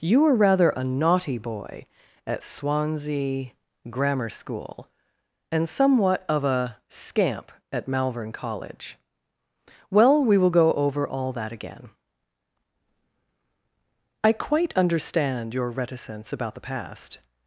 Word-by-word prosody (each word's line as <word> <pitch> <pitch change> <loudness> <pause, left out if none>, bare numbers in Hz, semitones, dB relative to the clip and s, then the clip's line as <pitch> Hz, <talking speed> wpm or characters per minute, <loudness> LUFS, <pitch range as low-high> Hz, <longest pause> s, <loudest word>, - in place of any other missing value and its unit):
You 225 - +5
were 305 -4 +6
rather 190 -5 +5
a 130 - -5
naughty 145 +2 +1
boy 110 -3 -9 0.4
at - - -4
Swansea 145 -3 -3 0.4
Grammar 130 -1 -1
School - - -9 0.6
and 160 0 0
somewhat 220 -9 +3
of 150 -2 0
a 125 -4 0
scamp - - -2 0.2
at - - -4
Malvern 130 -4 -2
College - - -9 0.9
Well! 255 +9 +7
we 210 -5 +5
will 185 -1 +5
go 165 -2 +5
over 145 0 0
all 130 -1 -4
that 110 -3 -6
again. 115 - -12 2.3
I 220 +1 +6
quite 305 +9 -1
understand 155 -9 +1
your 125 -1 -2
reticence 120 -3 -7
about - - -5
the - - -13
past. - - -8
145 Hz, 115 wpm, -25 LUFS, 130-185 Hz, 2.3 s, Well